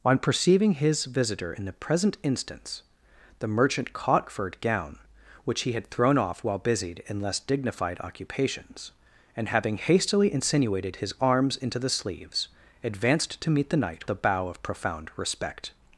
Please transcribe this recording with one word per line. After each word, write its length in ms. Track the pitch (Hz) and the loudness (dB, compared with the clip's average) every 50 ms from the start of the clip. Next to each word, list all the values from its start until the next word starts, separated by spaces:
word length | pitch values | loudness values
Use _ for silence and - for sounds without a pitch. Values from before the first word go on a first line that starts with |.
| _ | _
On 140 | 127 131 | 4 4
perceiving 560 | 131 - 151 123 - - 175 185 190 220 214 180 | 4 4 0 0 2 4 6 6 6 6 4 2
his 320 | 135 147 156 151 - - | 2 2 2 2 0 -4
visitor 480 | 135 123 131 123 107 101 - 92 85 - | -2 0 0 0 0 -2 -4 -6 -8 -6
in 120 | - 98 | -8 -8
the 80 | 95 - | -10 -10
present 440 | _ - - 151 175 196 208 - _ - | _ -2 0 0 2 2 2 0 _ -2
instance, 580 | 147 127 - - - - - - - - - _ _ _ _ _ _ _ _ - - - | -2 0 -2 -4 -10 -12 -14 -12 -14 -14 -14 _ _ _ _ _ _ _ _ -20 -20 -8
the 100 | _ - | _ -4
merchant 460 | 107 107 110 131 139 - 147 - - - | 0 4 4 4 4 4 -2 -4 -6 -8
caught 360 | - - - 143 180 - - | -4 2 2 2 2 2 -2
furred 300 | - - 101 90 - _ | -8 -6 -6 -6 -8 _
gown, 380 | - 117 113 98 80 73 - - - - - - - - - - | -2 0 0 0 -2 -6 -12 -18 -20 -20 -20 -20 -20 -20 -20 -6
which 200 | _ 120 117 - | _ -4 -2 -2
he 100 | - 131 | -2 -2
had 180 | 117 113 104 - | -4 -4 -6 -6
thrown 260 | - - 120 131 143 | 0 2 4 4 4
off 280 | 135 104 90 85 - - | 4 2 0 -4 -4 -4
while 140 | 113 98 95 | -4 -4 0
busied 440 | - 120 117 104 95 87 87 - - | 0 0 0 0 -2 -6 -8 -12 -10
in 120 | - 104 101 | -8 -6 -4
less 220 | 101 101 92 - | -4 -4 -4 -4
dignified 580 | - - 139 143 131 113 - - 92 87 90 - | -2 -2 -2 0 0 -4 -2 -2 -4 -4 -4 -6
occupations, 920 | - 90 - - 95 - - - 135 123 - - - - - - - - _ _ _ _ _ _ _ _ _ | -10 -12 -10 -12 -12 -8 -2 0 0 0 -2 -6 -12 -16 -18 -16 -16 -18 _ _ _ _ _ _ _ _ _
and 140 | - 113 - | -6 -4 0
having 280 | - 113 - 113 107 | 0 2 2 2 -4
hastily 560 | 101 - - 165 190 - - - 202 202 196 | -2 2 4 4 4 4 2 2 2 2 4
insinuated 640 | - 131 - - - 147 131 110 98 95 95 95 90 | 2 0 0 2 2 2 2 2 0 -2 -2 -4 -6
his 160 | - 107 95 - - | -6 -8 -8 -2 0
arms 360 | 131 131 127 131 139 135 127 | 2 4 4 4 4 2 0
into 220 | - 135 120 - 123 | -2 -4 -4 -4 -2
the 100 | 127 131 | -2 -2
sleeves, 600 | - - - 104 85 78 82 - - - - - - - - - _ _ | -4 -2 -4 -6 -8 -8 -12 -8 -6 -6 -6 -6 -12 -20 -20 -20 _ _
advanced 580 | - 120 104 95 113 117 147 165 - - - - | -6 -6 -4 0 2 4 4 2 0 -4 -6 -4
to 100 | - 165 | 0 2
meet 200 | 156 143 139 - | 2 2 2 2
the 60 | - | 2
knight 320 | 151 113 85 82 - - - | 2 2 0 -4 -8 -6 -6
a 60 | 104 | -4
bow 320 | - - 107 95 92 92 | 0 2 2 2 2 0
of 140 | 90 85 - | -4 -6 -8
profound 480 | - - 101 - - 101 82 78 80 - - | -8 -8 -8 -4 -4 -4 -4 -4 -10 -12 -8
respect. 540 | - 95 - - - 95 78 - - - - _ _ _ _ _ | -6 -6 -6 -4 -4 -6 -8 -8 -10 -14 -16 _ _ _ _ _